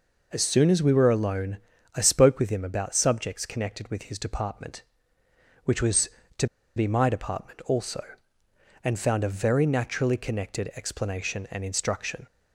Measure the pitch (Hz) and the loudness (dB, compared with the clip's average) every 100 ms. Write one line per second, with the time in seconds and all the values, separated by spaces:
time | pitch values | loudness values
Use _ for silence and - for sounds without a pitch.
0 | _ _ _ 147 - 127 160 180 147 135 | _ _ _ -4 0 4 4 4 4 6
1 | 127 113 104 95 95 98 _ _ _ - | 6 4 0 -2 -6 -8 _ _ _ -2
2 | - - 135 - 107 101 92 98 98 - | 0 8 6 6 -2 -2 -4 -6 -4 0
3 | 135 113 101 - - - 101 - 107 104 | 2 0 -4 -10 -8 -6 -6 -6 -8 -8
4 | - 104 - - 104 - - - _ _ | -8 -10 -8 -4 -6 -6 -14 -14 _ _
5 | _ _ _ _ _ _ - 120 117 107 | _ _ _ _ _ _ -2 2 2 2
6 | - - _ - 127 _ _ - 104 113 | -2 -8 _ -4 -4 _ _ -2 0 4
7 | 127 113 - 92 - - - 127 - - | 2 0 -4 -8 -10 -14 -2 -2 -2 -10
8 | - - _ _ _ _ _ - 127 113 | -12 -20 _ _ _ _ _ -6 -4 -2
9 | 127 107 104 98 113 131 151 131 117 - | 0 0 -2 0 2 4 2 0 -2 -2
10 | 127 123 - 107 95 - 101 - - - | 0 0 -2 -6 -6 -6 -8 -8 -12 -6
11 | 104 95 - 101 95 101 95 95 - 95 | -6 -4 -6 -8 -8 -8 -6 -4 -2 -4
12 | - - - _ _ | -6 -12 -18 _ _